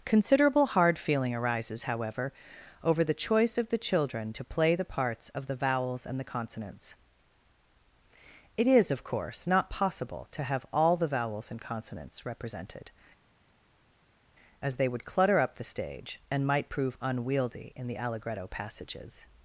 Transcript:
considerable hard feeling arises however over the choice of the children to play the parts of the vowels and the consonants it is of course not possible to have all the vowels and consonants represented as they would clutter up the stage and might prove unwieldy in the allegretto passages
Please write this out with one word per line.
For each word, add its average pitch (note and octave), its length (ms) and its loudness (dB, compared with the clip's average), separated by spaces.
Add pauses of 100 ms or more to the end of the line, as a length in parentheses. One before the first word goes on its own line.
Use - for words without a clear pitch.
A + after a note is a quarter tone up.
considerable C4+ 600 6
hard E3+ 300 4
feeling C3 360 0
arises A#2 500 -2
however A#2 500 -4 (500)
over E3 200 2
the D#3 100 0
choice A3 440 2
of A#3 120 -2
the A3+ 80 0
children A#2 560 -2
to B2 140 -8
play D#3+ 300 2
the F3 100 -2
parts - 460 -4
of C3+ 160 -8
the C3 100 -4
vowels B2+ 500 -2
and C3 120 -4
the C3 60 -6
consonants - 720 -8 (1600)
it A#3 100 2
is B3+ 240 8
of C3+ 140 -2
course - 420 -4
not F#3 240 2
possible B2 600 -2
to C#3+ 120 -4
have C3 280 -4
all E3 240 4
the D#3+ 120 0
vowels A#2 420 -4
and A#2 100 -8
consonants - 640 -8
represented A2 640 -8 (1700)
as C3+ 140 0
they C3 140 2
would B2 160 -4
clutter F#3+ 340 4
up - 160 2
the - 80 -10
stage - 680 -2
and C#3 160 0
might C#3+ 240 0
prove C3 320 -2
unwieldy B2+ 720 -2
in B2 120 -8
the A#2 100 -6
allegretto A2 500 -6
passages - 800 -8 (180)